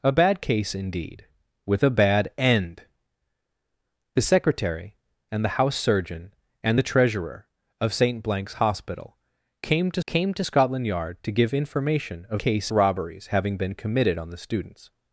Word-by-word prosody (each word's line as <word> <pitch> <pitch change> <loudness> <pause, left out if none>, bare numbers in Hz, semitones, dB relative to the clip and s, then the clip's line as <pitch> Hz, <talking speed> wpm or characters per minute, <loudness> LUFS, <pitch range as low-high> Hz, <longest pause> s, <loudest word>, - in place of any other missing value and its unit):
A 135 - +5
bad 180 +6 +4
case, 105 -6 -1
indeed, 95 -4 -7 0.4
with 100 +3 +1
a 140 - +6
bad 105 -3 +4
end! 110 -11 +1 1.3
"The - - +3
Secretary, 85 +5 +1 0.4
and 110 0 -1
the 110 - 0
House 135 +1 +2
Surgeon, 90 -1 -1 0.3
and 110 +3 +3
the 130 - +3
Treasurer, 115 -9 +1 0.3
of 115 -2 0
Saint 120 -1 +1
Blank's 105 0 -3
Hospital, 105 -3 -3 0.4
came 175 +4 +1
to 180 +1 -3
came 180 +5 0
to 195 0 -3
Scotland 130 -6 +2
Yard 85 -2 -5
to 110 - -5
give 120 +1 +3
information 145 - -2
of 105 -2 -3
case 105 -2 -1
robberies 95 -3 +1
having 100 0 -1
been 95 +1 -3
committed 110 -6 0
on 80 0 -10
the 85 - -12
students. - - -8
110 Hz, 155 wpm, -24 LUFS, 95-130 Hz, 1.3 s, a